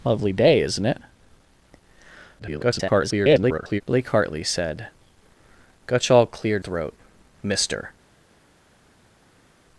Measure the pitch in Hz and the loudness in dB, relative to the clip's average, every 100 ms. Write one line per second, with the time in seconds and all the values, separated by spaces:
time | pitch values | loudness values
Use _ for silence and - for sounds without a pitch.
0 | 123 110 104 95 135 127 73 - 107 - | 0 0 0 2 4 4 2 -2 -2 -4
1 | - _ - - _ _ _ - _ _ | -10 _ -20 -20 _ _ _ -20 _ _
2 | - - - _ - 76 120 - 95 101 | -20 -20 -20 _ -12 -4 -2 -2 0 0
3 | 73 104 101 123 120 - - 101 - 127 | 2 2 4 4 4 -2 -4 -4 0 -2
4 | 127 110 87 76 78 - 82 78 110 _ | 0 -2 0 -4 -6 -4 -4 -6 -12 _
5 | _ _ _ _ _ - - _ - 123 | _ _ _ _ _ -20 -20 _ -4 -2
6 | - 123 113 - 113 104 92 87 76 - | 6 6 6 -2 -4 -4 -4 -6 -8 -12
7 | - _ _ _ 101 98 - - - _ | -20 _ _ _ -4 -4 -2 -6 -10 _
8 | _ _ _ _ _ _ _ _ _ _ | _ _ _ _ _ _ _ _ _ _
9 | _ _ _ _ _ _ _ | _ _ _ _ _ _ _